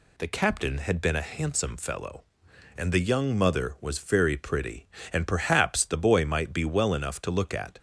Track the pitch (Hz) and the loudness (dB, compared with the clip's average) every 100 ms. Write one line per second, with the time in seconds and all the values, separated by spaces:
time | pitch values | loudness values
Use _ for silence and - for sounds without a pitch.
0 | _ - 85 - 202 - 67 69 71 87 | _ -8 -6 0 0 0 -4 -2 -2 0
1 | 85 78 76 - 151 - 67 58 - 50 | 2 0 -4 -4 -4 -2 -4 -6 -6 -6
2 | - - _ _ _ - - - 90 92 | -8 -14 _ _ _ -20 -18 -4 0 2
3 | 90 127 139 110 92 80 64 - 73 71 | 2 2 2 4 4 2 -4 -6 -6 -6
4 | - 101 82 69 - 71 62 - _ - | 2 4 4 0 -2 -2 -2 -10 _ -18
5 | - 87 85 87 - 165 87 - - 80 | -4 -2 0 -2 2 2 2 0 -2 2
6 | 104 101 73 78 80 87 80 90 110 78 | 6 6 4 0 -2 -2 0 2 2 0
7 | 69 - - 90 92 55 50 - | -2 -4 -2 -2 -2 -6 -8 -14